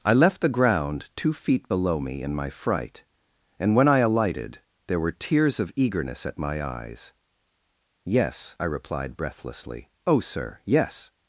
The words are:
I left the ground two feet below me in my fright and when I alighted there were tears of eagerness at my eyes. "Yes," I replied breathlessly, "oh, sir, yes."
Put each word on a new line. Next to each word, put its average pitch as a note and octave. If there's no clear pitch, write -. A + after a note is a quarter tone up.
I G#2+
left D#3
the D#3+
ground G2
two D#3
feet -
below F2+
me C2+
in D2
my C#2+
fright C#2+
and G#2
when C3+
I C#3
alighted G#2+
there F2
were E2
tears D3
of F2+
eagerness F2+
at D2
my D2
eyes. A#1
"Yes," F#2+
I -
replied C#2
breathlessly, B1
"oh, D3+
sir, A#1+
yes." -